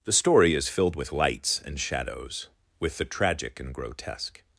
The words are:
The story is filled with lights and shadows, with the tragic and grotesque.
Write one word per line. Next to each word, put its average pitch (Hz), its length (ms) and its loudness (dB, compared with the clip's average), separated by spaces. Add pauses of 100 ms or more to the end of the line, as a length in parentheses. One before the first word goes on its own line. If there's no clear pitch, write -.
The - 80 -4
story 104 440 6
is 71 120 -2
filled 90 280 2
with 71 180 -6
lights 71 500 -2
and 71 160 -10
shadows, - 680 -8 (320)
with 82 160 -2
the - 80 -4
tragic 76 560 -2
and 65 140 -10
grotesque. - 680 -10 (160)